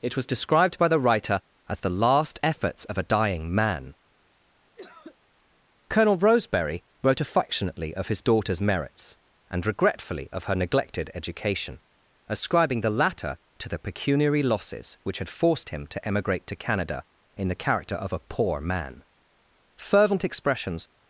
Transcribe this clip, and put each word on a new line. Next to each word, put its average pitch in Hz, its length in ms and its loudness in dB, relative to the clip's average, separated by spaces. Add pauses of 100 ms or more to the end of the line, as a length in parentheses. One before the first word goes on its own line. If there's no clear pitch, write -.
It 123 140 -4
was 127 100 -2
described 160 520 2
by 170 100 4
the 160 120 4
writer 110 400 2 (300)
as - 120 -6
the 92 160 -2
last 131 440 2
efforts - 440 -2
of 98 120 -6
a 92 60 -2
dying 92 500 0
man. 87 420 0 (1900)
Colonel 208 280 4
Roseberry 160 680 2 (200)
wrote 131 180 4
affectionately 87 760 -2
of 95 120 -6
his 107 140 -2
daughter's 104 400 2
merits, 92 560 -2 (320)
and 90 160 -2
regretfully 101 680 -2
of 92 140 -8
her 98 100 0
neglected 90 600 -2
education 90 640 -4 (500)
ascribing 131 500 2
the 107 120 0
latter 113 440 -2 (240)
to - 80 -8
the 85 120 -6
pecuniary 147 600 0
losses - 600 -2
which - 160 -4
had 92 80 -4
forced - 440 0
him 73 140 -6
to - 220 -8
emigrate 98 400 0
to - 80 -6
Canada 82 480 -4 (320)
in 95 140 -2
the 90 80 0
character 107 400 -2
of 98 160 -4
a 90 80 -4
poor 85 400 -2
man. 78 420 -4 (720)
Fervent 202 460 4
expressions - 640 -2 (220)